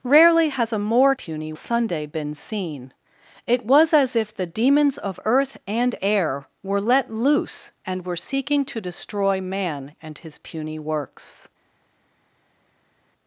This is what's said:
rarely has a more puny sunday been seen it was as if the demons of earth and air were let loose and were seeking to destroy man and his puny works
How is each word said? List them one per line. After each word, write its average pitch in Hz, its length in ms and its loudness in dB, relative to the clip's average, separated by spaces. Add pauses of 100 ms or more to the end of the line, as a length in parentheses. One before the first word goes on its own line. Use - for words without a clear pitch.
rarely 320 460 6
has 247 240 -2
a 214 60 -2
more 240 340 4
puny 156 420 -6
sunday 185 520 -2
been 151 260 -4
seen 151 580 -6 (560)
it 226 200 0
was 302 260 6
as 277 240 2
if 220 180 -2
the 185 120 -2
demons 277 500 2
of 190 300 -6
earth 262 400 0
and 240 340 0
air 170 460 0 (160)
were 196 180 -2
let 240 300 0
loose 226 600 -2 (140)
and 185 220 -4
were 180 100 -4
seeking 269 480 -2
to 233 160 -6
destroy 196 600 -2
man 170 580 -4
and 156 180 -12
his 160 200 -14
puny 156 400 -8
works - 720 -6 (1800)